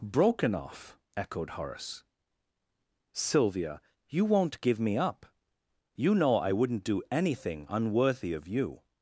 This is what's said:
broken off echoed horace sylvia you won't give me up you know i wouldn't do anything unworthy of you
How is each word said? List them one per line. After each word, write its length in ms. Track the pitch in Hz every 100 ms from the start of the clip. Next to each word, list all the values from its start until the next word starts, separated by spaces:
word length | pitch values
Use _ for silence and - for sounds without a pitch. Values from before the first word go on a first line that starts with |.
broken 540 | 104 107 208 233 123
off 420 | 92 69 - - - _
echoed 360 | - 101 82 80
horace 520 | - 73 - - - _ _ _ _ _ _ _ _ _ _ _
sylvia 680 | - - 156 110 92 80 73 _ _ _
you 160 | 160
won't 340 | 214 208 175 -
give 180 | 123 110
me 180 | 110 104
up 300 | 175 - - _ _ _ _ _ _
you 200 | - 147
know 220 | 208 147 107
i 140 | 95
wouldn't 320 | 98 127 117
do 200 | 92 98 -
anything 560 | 139 180 123 92 78 73
unworthy 680 | 107 113 107 135 127 90
of 140 | 78 80
you 360 | 117 104 - _ _